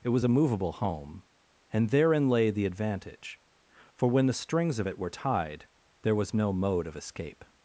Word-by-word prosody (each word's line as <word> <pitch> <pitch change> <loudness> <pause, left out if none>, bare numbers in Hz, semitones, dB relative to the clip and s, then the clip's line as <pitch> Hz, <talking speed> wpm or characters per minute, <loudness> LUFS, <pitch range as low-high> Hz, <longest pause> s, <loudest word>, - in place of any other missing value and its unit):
It 120 - -2
was 125 +1 +2
a 125 - +4
movable 120 -7 +2
home, 75 -6 -6 0.5
and 110 0 +1
therein 150 -1 +4
lay 115 -3 +4
the 105 -1 -2
advantage; 100 +1 -6 0.5
for 125 - +1
when 130 +1 +4
the 125 - 0
strings 165 -6 -1
of 100 - -2
it 95 - -4
were 90 -3 -5
tied 75 -3 -4 0.3
there 110 -1 +2
was 105 0 -2
no 105 -2 +1
mode 95 -2 0
of 80 -2 -11
escape. - - -11
110 Hz, 190 wpm, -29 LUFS, 95-125 Hz, 0.5 s, a